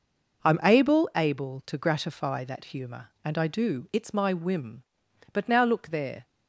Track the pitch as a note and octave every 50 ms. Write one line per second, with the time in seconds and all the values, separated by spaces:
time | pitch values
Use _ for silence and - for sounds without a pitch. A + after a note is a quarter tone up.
0 | _ _ _ _ _ _ _ _ _ D#3+ D#3 - - F#3 A3 C4 C#4 C#4+ D4+ D#4
1 | E4 - - E3 D#3+ D3+ C#3 C3 C#3 C3+ C3 C3+ - - - C#3 - E3+ D3+ C#3+
2 | - E3 - - - C#3 C3+ B2+ B2+ B2 C3 - - - - C3+ C3 A#2+ B2 B2
3 | A#2 _ _ _ _ D#3 D#3 E3 D#3+ D#3+ D3+ G#3+ A#3 A3+ D3 B2 - _ - A3+
4 | - - - G#3 G3 G3 F#3 E3+ E3 F3+ F#3+ E3 B2+ A2 A2+ C3 _ _ _ _
5 | _ _ _ _ - - _ G#3 G3 - A#3 A#3+ B3 A#3 A#3 - - D#3+ E3 D3+
6 | C#3+ B2+ A#2+ - - _ _ _ _